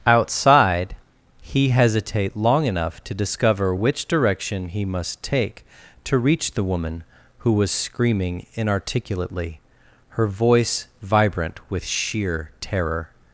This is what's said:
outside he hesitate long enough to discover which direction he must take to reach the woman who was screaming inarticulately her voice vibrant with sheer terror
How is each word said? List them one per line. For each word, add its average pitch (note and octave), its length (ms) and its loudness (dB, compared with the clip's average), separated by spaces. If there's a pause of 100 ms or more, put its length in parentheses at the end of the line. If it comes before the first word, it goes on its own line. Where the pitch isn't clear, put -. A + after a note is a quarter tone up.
outside A#2 880 4 (460)
he C3+ 280 0
hesitate A2 680 2
long A#2+ 300 2
enough E2+ 380 -2
to - 100 -10
discover G2 640 0
which G#2+ 340 -2
direction G#2 580 0
he G2 200 -4
must F#2 360 -6
take - 440 -4 (400)
to C#3 120 0
reach C#3+ 360 0
the G#2+ 100 -2
woman E2+ 400 -4 (360)
who A#2+ 120 0
was G#2 200 2
screaming F#2+ 800 -2
inarticulately F#2 1040 -4 (500)
her A2+ 180 0
voice A#2 600 2 (140)
vibrant G2 580 0 (100)
with F#2 160 -4
sheer E2+ 640 -4 (120)
terror E2 480 -4 (240)